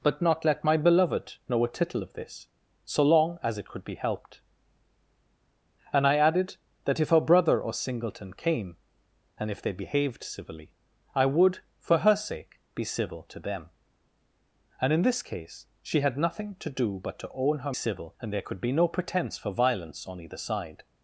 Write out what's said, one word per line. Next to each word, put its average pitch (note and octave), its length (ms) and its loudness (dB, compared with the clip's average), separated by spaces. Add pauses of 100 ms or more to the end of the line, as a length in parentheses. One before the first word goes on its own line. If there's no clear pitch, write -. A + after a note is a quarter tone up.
But D3 180 2
not E3 220 2
let D3+ 200 2
my D#3 140 4
beloved E3 600 2 (100)
know A#2+ 160 2
a A#2+ 60 0
tittle - 320 -2
of - 120 -10
this, - 340 -12 (380)
so - 180 0
long D#3+ 400 4
as A#2 140 -2
it G2+ 100 -8
could - 180 -10
be G2 100 -6
helped. - 460 -4 (1500)
And C#3 140 4
I C#3+ 80 4
added, D#3+ 420 2 (260)
that C3+ 160 0
if D3+ 100 2
her D#3+ 120 6
brother D#3 400 4
or A2+ 140 -4
Singleton A2 580 -6
came, G#2+ 440 -4 (600)
and G#2+ 140 -4
if G2+ 100 -6
they G#2+ 100 0
behaved A#2+ 520 -4
civilly, E2 500 -12 (400)
I C3+ 140 4
would, F3 320 4 (200)
for E3 200 2
her G3+ 160 4
sake, - 440 -10 (140)
be A#2 100 -4
civil F#2 460 -4
to - 100 -12
them: F2 300 -6 (1120)
and C#3 100 2
in D#3+ 120 2
this A#3+ 180 0
case, - 460 -10 (160)
she - 160 0
had C#3 180 0
nothing F#3 380 -2
to - 160 -8
do G#2 320 -2
but - 160 -8
to - 160 -8
own C#3 240 0
her C3 140 -6
civil, F#2 380 -4 (120)
and G#2+ 100 -6
there G#2 120 -2
could - 180 -8
be A#2+ 120 -2
no E3 140 4
pretence E3+ 520 -4
for G#2 120 -4
violence G2 560 -2
on F2+ 140 -10
either E2 160 -12
side. F2 460 -6 (220)